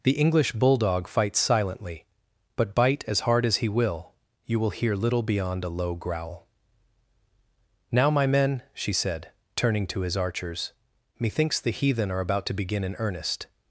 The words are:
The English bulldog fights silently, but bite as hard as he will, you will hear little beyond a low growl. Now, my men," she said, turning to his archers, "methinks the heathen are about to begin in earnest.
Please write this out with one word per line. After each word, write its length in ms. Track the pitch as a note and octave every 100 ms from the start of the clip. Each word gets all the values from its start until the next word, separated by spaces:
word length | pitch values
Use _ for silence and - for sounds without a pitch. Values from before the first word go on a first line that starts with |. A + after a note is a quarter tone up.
The 100 | C3
English 400 | C#3 D#3 D#3+ C#3+
bulldog 540 | A2+ B2+ C3 G#2 F2+ F2
fights 320 | - G#2+ -
silently, 640 | - A2+ G2 F#2 F#2 D#2+ _ _ _ _ _
but 180 | - A2
bite 300 | A#2+ B2+ C#3+ -
as 140 | G#2
hard 240 | - A#2+
as 120 | A#2 -
he 120 | A2+
will, 440 | G#2+ A2+ E2 - _ _ _
you 140 | - A2+
will 120 | A2
hear 240 | - A#2
little 280 | G2+ A#2 A#2+
beyond 400 | A2+ G2+ F#2 F#2
a 60 | F2+
low 260 | E2+ F2+
growl. 520 | E2+ F2+ E2 E2 E2+ _ _ _ _ _ _ _ _ _ _ _ _ _ _ _
Now, 180 | A#2+ C#3+
my 160 | D3
men," 380 | C#3 C#3 C#3 C3 -
she 200 | - -
said, 360 | G2 F#2+ E2 - _ _
turning 300 | - A#2+ G#2+ F#2+
to 140 | G2+
his 160 | F2+ F2+
archers, 560 | F2+ - F2 E2 - _ _ _ _ _
"methinks 400 | A#2 - D#3 -
the 120 | -
heathen 380 | - C#3 A2+ G2
are 100 | F#2
about 260 | F2+ G2+ -
to 60 |
begin 300 | G2+ F#2+ G#2
in 120 | F#2+
earnest. 520 | G2 A2 F2 - - - _ _